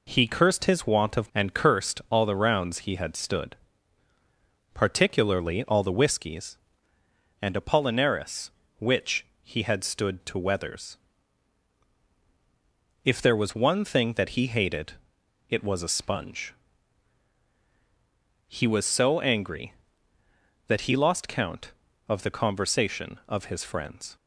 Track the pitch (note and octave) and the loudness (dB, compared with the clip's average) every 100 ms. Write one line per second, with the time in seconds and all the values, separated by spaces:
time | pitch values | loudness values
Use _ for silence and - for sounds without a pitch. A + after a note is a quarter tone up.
0 | - - A#2 - F3 - - F3+ - G#2+ | 0 2 2 4 4 4 0 0 2 2
1 | G#2+ - G#2+ G#2 G2 - D#3 G2+ - - | 4 0 -2 -2 -2 2 4 4 -2 -8
2 | - A2+ G#2+ G2 A2 G#2 F2 F2 - F2+ | 0 2 2 2 2 2 0 -6 -6 -4
3 | E2 - - F2+ D2 - _ _ _ _ | -6 -6 -4 -4 -4 -14 _ _ _ _
4 | _ _ _ _ _ _ _ - G#2 - | _ _ _ _ _ _ _ 0 0 4
5 | G3 - G#2+ F#2 E2+ F2+ C3 G#2+ F#2+ F#2 | 2 4 2 2 0 -4 2 2 2 2
6 | C#3+ - E2 D#2 - - _ _ _ _ | 2 0 -6 -10 -12 -18 _ _ _ _
7 | _ _ _ _ G2+ F#2+ - D#3 C3+ A#2 | _ _ _ _ -4 -4 2 2 2 0
8 | C#3+ F2+ - - - _ _ _ A2 B2+ | 0 0 -6 -12 -12 _ _ _ 0 0
9 | - - - _ - - G#2+ G2+ - - | 0 -6 -6 _ -8 -4 -2 -2 -2 -2
10 | G2+ F#2 - F#2+ F2+ G2 D2+ - - - | -4 -4 -8 -4 -2 -2 -4 -12 -16 -18
11 | _ _ _ _ _ _ _ _ _ _ | _ _ _ _ _ _ _ _ _ _
12 | _ _ _ _ _ _ _ _ _ _ | _ _ _ _ _ _ _ _ _ _
13 | C3 B2 C3 A2 G#2 A2 B2+ F#3+ G#3 C3+ | 0 4 4 4 0 2 2 2 0 0
14 | A#2 A2+ F#2+ - B2+ A2+ F#2 D2+ D2+ - | 2 0 -2 0 0 0 0 -2 -8 -16
15 | _ _ _ _ _ A#2 G#2 F#2 E2+ - | _ _ _ _ _ -4 -2 -4 -2 -4
16 | - G2 - - - _ _ _ _ _ | -2 -4 -6 -12 -12 _ _ _ _ _
17 | _ _ _ _ _ _ _ _ _ _ | _ _ _ _ _ _ _ _ _ _
18 | _ _ _ _ _ - A#2 G#2+ - - | _ _ _ _ _ 0 2 2 0 2
19 | B2+ C#3+ C#3 A2 F#2 D#2 - _ _ _ | 2 2 0 0 -2 -10 -12 _ _ _
20 | _ _ _ _ _ _ - A2 - C3 | _ _ _ _ _ _ 0 0 2 2
21 | D3+ F#3 - - F#2+ - - _ _ _ | 2 0 -6 -4 -4 -6 -16 _ _ _
22 | - G#2 G2+ - A2+ G2 F#2+ - G#2 - | -4 -2 -2 0 -2 0 0 0 0 -4
23 | D#2+ - - G#2 - F2 - F2+ C#2+ - | -10 -14 -8 -8 -6 -8 -6 -6 -8 -12
24 | - - | -18 -18